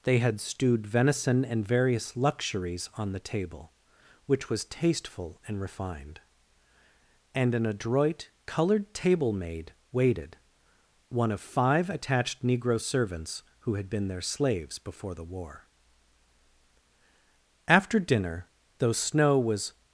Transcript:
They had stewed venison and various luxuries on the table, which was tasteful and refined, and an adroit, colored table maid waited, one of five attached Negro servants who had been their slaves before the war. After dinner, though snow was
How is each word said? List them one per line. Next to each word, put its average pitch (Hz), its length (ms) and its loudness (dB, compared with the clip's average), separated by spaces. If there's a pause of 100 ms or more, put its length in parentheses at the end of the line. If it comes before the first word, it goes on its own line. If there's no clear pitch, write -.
They 127 140 4
had 117 240 2
stewed 120 460 0
venison 127 580 2
and 113 220 -2
various 123 500 0
luxuries 92 800 -2
on 104 160 -4
the 95 80 -6
table, 87 520 -8 (540)
which 135 240 0
was 110 160 -4
tasteful - 800 -4
and 104 140 -6
refined, 82 600 -10 (1120)
and 123 180 2
an 117 120 0
adroit, 123 640 0 (160)
colored 196 480 0
table 165 400 2
maid 82 400 -6 (180)
waited, 117 460 2 (720)
one 120 220 2
of 101 100 -4
five 143 480 2
attached 135 540 -2
Negro 120 360 2
servants 92 640 -4 (180)
who 113 140 -2
had 98 140 -6
been 101 180 -2
their 92 140 -6
slaves 98 580 -2
before 95 340 -10
the 82 100 -12
war. 82 440 -12 (2000)
After 190 320 6
dinner, 90 480 0 (300)
though 117 160 2
snow 147 440 4
was 110 360 0 (200)